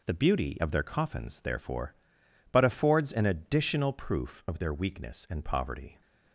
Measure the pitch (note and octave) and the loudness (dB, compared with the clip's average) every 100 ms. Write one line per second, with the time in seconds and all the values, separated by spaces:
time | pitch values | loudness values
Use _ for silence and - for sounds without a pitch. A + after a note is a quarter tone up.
0 | - E2+ D#3 G3+ D2 - E2 D#2 - - | -4 2 2 4 0 -2 0 0 0 -2
1 | D#3 A#1+ A1+ - - A#1 - B1 - _ | -4 -4 -8 -8 -6 -6 -4 -6 -6 _
2 | _ _ _ _ _ B2+ B2+ - D3+ D#3 | _ _ _ _ _ 4 4 4 4 4
3 | C#3+ A2+ G#2 E2+ D#2+ D3+ D3 D3 C#3 C3+ | 2 2 2 2 0 0 2 0 -2 -4
4 | - D#2 A#1+ - - E2 E2 D2+ F#2+ - | -2 -2 -2 -8 -8 -4 -4 0 -2 -4
5 | A1+ - - D#2+ - C2 C2 B1+ C2 - | -10 -10 -6 -6 -2 -2 -2 -8 -10 -20
6 | _ _ _ | _ _ _